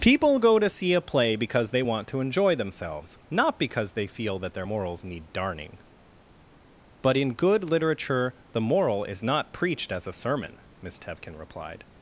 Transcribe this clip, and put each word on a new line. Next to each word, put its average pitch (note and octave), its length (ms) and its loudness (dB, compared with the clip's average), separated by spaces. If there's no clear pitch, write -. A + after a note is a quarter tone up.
"People C#4 380 6
go A3+ 180 6
to G#3+ 100 4
see F3+ 260 0
a F3 80 4
play A#2+ 340 2
because A2+ 340 0
they B2+ 140 2
want A2+ 260 -2
to C3 140 -4
enjoy E3+ 340 2
themselves, E2+ 640 -8
not B3+ 300 0
because A2+ 320 -2
they G#2 140 -2
feel G2+ 320 -4
that F2+ 160 -6
their F#2+ 100 -6
morals F#2 420 -4
need E2+ 300 -12
darning." F#2 460 -6
"But C3 160 4
in C3+ 160 0
good G3 300 2
literature D#3 720 0
the A#2 100 -2
moral A#2 440 2
is G2+ 180 -8
not C3 300 -2
preached - 380 -2
as F#2 140 -6
a F#2+ 80 -8
sermon," A#2+ 460 -6
Miss F2 160 -12
Tevkin E2+ 360 -14
replied. D#2+ 480 -14